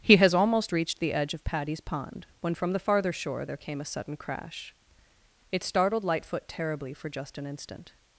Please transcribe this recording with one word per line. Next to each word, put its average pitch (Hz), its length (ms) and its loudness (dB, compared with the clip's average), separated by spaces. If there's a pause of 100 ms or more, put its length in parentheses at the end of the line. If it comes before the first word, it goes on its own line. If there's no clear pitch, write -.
He 208 160 10
has 180 160 8
almost 214 380 2
reached 165 280 -2
the 160 140 -2
edge 151 200 -2
of 156 100 -10
Paddy's 151 360 -4
pond - 460 -8 (160)
when 170 140 0
from 180 180 -2
the 190 60 0
farther 196 340 2
shore 135 320 -4
there 143 140 -8
came 147 220 -8
a 151 40 -8
sudden - 320 -6
crash. - 580 -10 (760)
It 185 100 0
startled 202 420 2
Lightfoot 165 440 -2
terribly 151 460 -4
for 156 160 -10
just 139 260 -10
an 143 100 -6
instant. - 460 -12 (260)